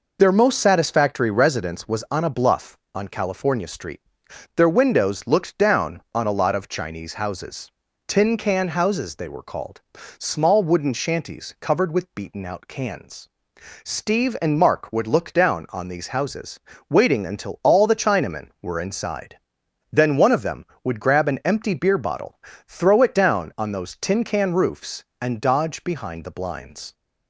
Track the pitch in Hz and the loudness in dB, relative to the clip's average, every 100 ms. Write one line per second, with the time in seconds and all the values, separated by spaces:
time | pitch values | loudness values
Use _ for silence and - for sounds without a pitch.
0 | _ - 190 196 254 - 202 180 151 156 | _ 4 4 6 4 4 4 4 2 2
1 | 143 - 117 101 143 127 87 87 - 110 | 2 2 0 4 4 2 -4 -8 -4 -6
2 | - 147 165 127 123 80 - _ _ 98 | -2 -2 -2 0 2 2 -4 _ _ -10
3 | 101 - 92 95 139 127 85 - 87 - | -8 -6 -6 -2 -2 -2 -6 -10 -12 -12
4 | _ _ _ - - - 165 180 269 156 | _ _ _ -20 -8 2 4 4 4 4
5 | 98 98 - 165 - - 214 151 80 85 | 2 -2 0 0 0 0 2 2 -2 -8
6 | _ 117 107 101 95 98 - - 80 82 | _ -4 -2 2 0 0 -6 -10 -8 -10
7 | 82 - 104 95 - - - _ _ _ | -12 -6 -6 -6 -12 -14 -20 _ _ _
8 | - 196 214 226 214 185 185 160 180 190 | -2 2 2 0 0 0 -2 0 0 -2
9 | 92 - 85 69 - 85 - - _ - | -6 -10 -10 -10 -10 -10 -10 -14 _ -20
10 | - - - - 160 214 165 170 143 123 | -20 -12 -8 0 4 4 4 2 0 -4
11 | - 165 - 87 - - - 151 180 165 | -2 -4 -4 -14 -16 -12 -2 0 0 -2
12 | - - 95 101 92 92 - - 123 82 | -4 -12 -10 -8 -8 -10 -12 -8 -8 -8
13 | - - - _ _ _ - - - - | -16 -20 -20 _ _ _ -20 -18 -10 -8
14 | - 226 254 214 160 151 170 98 - 110 | -2 0 0 -2 -2 2 2 2 -4 -6
15 | 110 151 170 170 180 87 - 92 90 90 | 0 -2 0 2 2 0 -6 -8 -8 -10
16 | - 131 139 - - - _ - _ 156 | -6 -6 -4 -8 -14 -18 _ -20 _ 2
17 | 240 120 90 101 104 - 135 180 208 220 | 4 0 -2 -8 -10 -2 2 4 4 2
18 | 214 196 113 76 - _ 90 85 90 92 | 2 2 0 -6 -12 _ -6 -4 -6 -6
19 | 92 71 - - _ _ _ _ _ 120 | -8 -8 -12 -20 _ _ _ _ _ 2
20 | 156 139 214 214 101 65 - _ 127 113 | 4 6 4 4 -2 -6 -14 _ -6 0
21 | 131 143 147 131 165 214 220 165 185 196 | 2 4 2 0 0 -2 -2 0 0 0
22 | 101 65 - _ - - _ - 175 214 | -2 -6 -10 _ -20 -20 _ 0 4 6
23 | 247 - 185 101 80 - 107 98 90 - | 4 4 2 2 -4 -6 -4 -4 -6 -8
24 | - 214 220 208 190 175 139 73 - - | -2 0 0 -2 0 2 0 -2 -12 -14
25 | _ _ 127 113 131 135 160 - - 156 | _ _ -6 -2 0 2 0 -6 -6 -6
26 | 95 82 80 92 92 71 67 71 - _ | -8 -10 -10 -8 -6 -8 -12 -18 -20 _
27 | _ _ | _ _